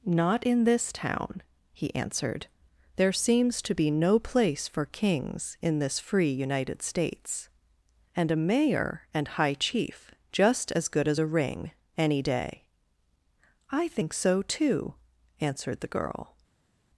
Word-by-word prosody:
"Not 180 +3 +2
in 245 -1 +4
this 235 +1 +3
town," - - -5 0.3
he - - -5
answered. - - -3 0.5
"There 190 +1 +4
seems 240 +4 +3
to 205 - -1
be 160 -4 +2
no 170 +8 +5
place 220 - +1
for 150 -2 -3
kings 190 - -2
in 165 -2 +1
this 140 -1 0
free 180 -9 +2
United 135 0 -3
States. - - -3 0.7
And 165 -2 +1
a - - +3
Mayor 235 - +1
and 150 -2 -1
High 150 -4 +1
Chief 140 - -2 0.2
just 210 +7 +4
as 165 -1 0
good 150 -1 +1
as 150 +1 +2
a 160 - +3
ring, 155 -1 -2 0.3
any 150 -3 +2
day." 130 -3 -3 1.0
"I 325 +5 0
think 215 - -4
so, 185 +1 +3
too," 275 +2 0 0.5
answered 145 -2 -3
the - - -7
girl. - - -6
170 Hz, 140 wpm, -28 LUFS, 150-225 Hz, 1.0 s, no